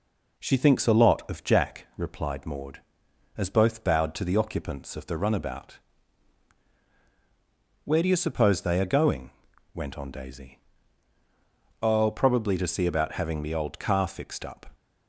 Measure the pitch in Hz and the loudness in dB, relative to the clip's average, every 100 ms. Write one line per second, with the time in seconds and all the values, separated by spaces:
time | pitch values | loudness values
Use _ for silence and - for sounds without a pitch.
0 | _ _ _ _ - 131 151 135 - 110 | _ _ _ _ -2 4 4 4 4 6
1 | 113 82 - 92 - 101 73 - - - | 6 4 -2 -10 2 2 2 -8 -20 -8
2 | 85 - 76 69 80 71 69 69 _ _ | -8 -6 -6 -6 -8 -8 -10 -16 _ _
3 | _ _ _ - 92 110 113 - - 80 | _ _ _ -6 0 2 2 2 0 0
4 | 80 - 90 98 107 - - 69 - - | 0 -4 -2 0 0 -4 -6 -10 -10 -14
5 | - 80 104 104 71 65 - - _ _ | -8 -4 -2 -2 -4 -8 -14 -20 _ _
6 | _ _ _ _ _ _ _ _ _ _ | _ _ _ _ _ _ _ _ _ _
7 | _ _ _ _ _ _ _ _ - 156 | _ _ _ _ _ _ _ _ -2 0
8 | 180 180 151 - 107 95 90 90 95 139 | 2 0 0 4 4 4 0 0 2 2
9 | 156 67 65 _ _ _ _ 90 71 76 | 2 0 -8 _ _ _ _ -8 -8 -6
10 | 69 67 65 64 67 - _ _ _ _ | -8 -8 -10 -12 -18 -20 _ _ _ _
11 | _ _ _ _ _ _ _ _ 113 110 | _ _ _ _ _ _ _ _ 0 2
12 | 110 107 131 120 107 92 90 - 87 78 | 2 2 2 2 2 0 0 0 0 0
13 | 76 - 80 78 76 80 76 - - 98 | -2 -4 -4 -4 -4 -4 -4 -6 -2 0
14 | 92 - - - 67 - - - _ _ | 0 -6 -12 -10 -12 -14 -20 -20 _ _